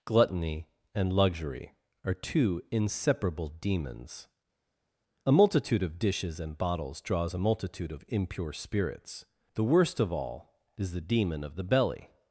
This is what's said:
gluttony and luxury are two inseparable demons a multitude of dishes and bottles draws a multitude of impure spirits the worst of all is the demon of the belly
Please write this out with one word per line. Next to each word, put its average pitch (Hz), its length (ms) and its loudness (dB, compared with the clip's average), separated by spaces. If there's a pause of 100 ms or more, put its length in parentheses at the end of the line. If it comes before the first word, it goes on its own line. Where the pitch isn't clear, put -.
gluttony 85 640 2 (280)
and 95 180 2
luxury 85 600 2 (300)
are 92 120 -2
two 98 560 0
inseparable 104 800 -2
demons 73 800 -6 (960)
a 135 60 6
multitude 156 500 6
of 85 160 -4
dishes 90 420 -2
and 80 160 -6
bottles 80 460 -4
draws 85 320 -2
a 90 40 -4
multitude 95 540 -2
of 76 160 -12
impure 92 460 -4
spirits - 720 -4 (300)
the 110 80 0
worst 160 360 4
of 95 120 0
all 65 500 -8 (160)
is 98 140 -2
the 87 100 -4
demon 87 420 0
of 76 140 -8
the 90 80 -6
belly 101 460 0 (220)